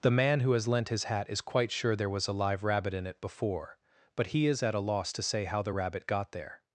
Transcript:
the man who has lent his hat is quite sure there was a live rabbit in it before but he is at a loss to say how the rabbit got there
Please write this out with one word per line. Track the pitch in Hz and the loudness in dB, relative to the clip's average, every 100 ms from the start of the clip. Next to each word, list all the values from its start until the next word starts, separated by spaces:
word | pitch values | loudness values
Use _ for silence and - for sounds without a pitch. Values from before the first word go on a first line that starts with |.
the | 135 | 6
man | 123 135 147 | 4 4 4
who | 127 | 4
has | 120 113 | 2 2
lent | 120 113 | 2 2
his | 110 | -2
hat | - 107 104 | 0 -2 -2
is | 104 | -6
quite | - 131 120 | 0 2 2
sure | - 120 | 0 0
there | 104 101 | 2 0
was | 98 98 | 0 -2
a | |
live | 98 98 98 | 0 0 0
rabbit | 104 104 98 | 0 0 0
in | 95 | -4
it | 92 - | -6 -8
before | 101 - 110 90 76 - _ _ _ | -10 -4 -2 -2 -6 -16 _ _ _
but | - - | -4 0
he | 156 151 | 2 2
is | 135 | 2
at | 117 | 0
a | 104 | 0
loss | 101 101 90 | 0 -2 -2
to | - | -6
say | - 110 | -2 -2
how | 92 104 | -2 -2
the | 104 | -2
rabbit | 95 92 92 - | -2 -2 -4 -2
got | 101 101 | -2 -2
there | 90 73 - _ | -8 -10 -16 _